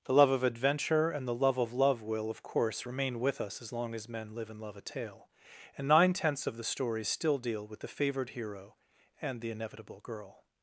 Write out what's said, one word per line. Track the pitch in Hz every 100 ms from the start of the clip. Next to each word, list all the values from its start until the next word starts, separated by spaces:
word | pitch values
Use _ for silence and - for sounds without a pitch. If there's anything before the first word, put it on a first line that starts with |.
The | -
love | 135 139
of | 135
adventure | 123 117 135 147 - 156 160
and | 156 127
the |
love | 120 135 127
of | 117
love | 123 139 120
will, | 110 110 110
of | 110
course, | - 147 113 -
remain | 120 127 135 120
with | 131 131
us | 104 -
as | 117
long | 120 120
as | 113 110
men | 113 110
live | 110 110
and | 107
love | 107 101
a |
tale, | - 135 113 95 - _ - - - -
and | 139
nine | 156 185
tenths | 180 156 143 -
of | 117
the |
stories | 110 - 123 110 104
still | - 160 139
deal | 120 107 104
with | 107
the | 117
favored | - 143 135 123
hero | 123 107 98 101 _ _ _ _ _
and | 147 120
the | 113
inevitable | 110 110 - 107 101
girl. | - 110 98 - _ _